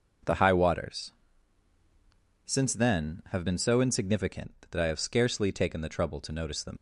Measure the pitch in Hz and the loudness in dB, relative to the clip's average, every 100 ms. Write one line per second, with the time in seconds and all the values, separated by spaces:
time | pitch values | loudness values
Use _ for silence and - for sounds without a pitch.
0 | _ _ - 87 95 90 87 80 - - | _ _ -2 4 6 6 4 2 -6 -12
1 | - _ _ _ _ _ _ _ _ _ | -16 _ _ _ _ _ _ _ _ _
2 | _ _ _ _ - 135 135 - 123 90 | _ _ _ _ -4 0 0 2 2 2
3 | 76 85 - 92 87 90 - 120 127 123 | -2 -8 -6 -4 -2 0 2 4 2 0
4 | 95 104 95 - - - - 85 82 78 | 0 0 -2 -6 -12 -16 -8 -2 -2 -2
5 | - 120 123 - 101 - 87 82 78 - | 0 2 2 2 -2 0 -2 -2 -6 -2
6 | 85 73 - 80 80 73 - - | -2 -4 -8 -6 -6 -6 -10 -12